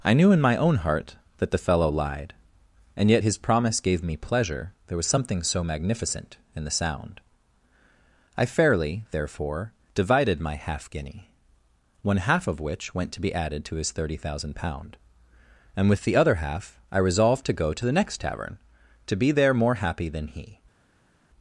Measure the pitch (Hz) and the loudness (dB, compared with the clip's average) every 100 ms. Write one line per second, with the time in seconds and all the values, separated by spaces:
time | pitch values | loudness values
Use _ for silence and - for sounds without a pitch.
0 | - 123 190 180 135 120 165 131 80 76 | 4 6 6 6 4 4 2 2 2 0
1 | - - _ _ - 87 - 85 82 73 | -2 -18 _ _ -2 0 2 4 4 2
2 | 73 71 71 - _ _ _ _ _ - | -2 -6 -12 -18 _ _ _ _ _ 0
3 | 104 110 107 101 - 117 120 110 92 90 | 4 4 4 0 0 2 2 0 0 0
4 | 85 78 - 123 98 69 92 _ - 87 | -2 -6 -2 -2 0 -4 -10 _ -8 -4
5 | - 135 123 92 82 95 85 78 90 113 | 0 -2 0 -4 -2 -2 -2 -2 -2 -2
6 | 85 - - - _ 78 76 - 85 69 | -4 -6 -12 -20 _ -10 -6 -4 -4 -4
7 | 113 98 _ _ _ _ _ _ _ _ | -10 -18 _ _ _ _ _ _ _ _
8 | _ _ _ - 123 - 156 101 76 98 | _ _ _ -4 -2 4 4 4 0 -4
9 | 110 78 76 - 73 76 110 _ _ - | -6 -4 -4 -6 -6 -4 -8 _ _ -2
10 | 92 131 139 78 78 73 - 73 - 78 | 2 4 4 0 -2 -6 -6 -8 -8 -12
11 | 69 90 95 _ _ _ _ _ _ _ | -12 -16 -20 _ _ _ _ _ _ _
12 | 101 101 95 175 135 78 76 80 - 92 | 0 0 2 0 0 -4 -4 -6 -6 -6
13 | 90 - 90 87 78 73 - 80 76 - | -6 -4 -4 -2 -4 -6 -6 -6 -6 -4
14 | 78 78 82 73 76 71 90 71 - - | -6 -6 -6 -8 -8 -8 -8 -8 -12 -20
15 | _ _ _ _ _ _ _ - 101 101 | _ _ _ _ _ _ _ 0 2 4
16 | - 101 160 92 73 80 - _ _ 98 | 2 4 4 2 -2 -6 -10 _ _ 0
17 | 92 90 113 131 - 85 78 - 120 156 | 2 4 4 2 -2 -2 -2 -2 0 0
18 | 208 - 71 57 - - _ _ _ _ | -2 -4 -8 -6 -10 -14 _ _ _ _
19 | - 98 131 147 139 127 117 123 87 - | -6 0 2 4 4 4 2 2 -2 -2
20 | 85 78 76 76 - 98 _ _ _ _ | -4 -4 -8 -10 -16 -20 _ _ _ _
21 | _ _ _ _ | _ _ _ _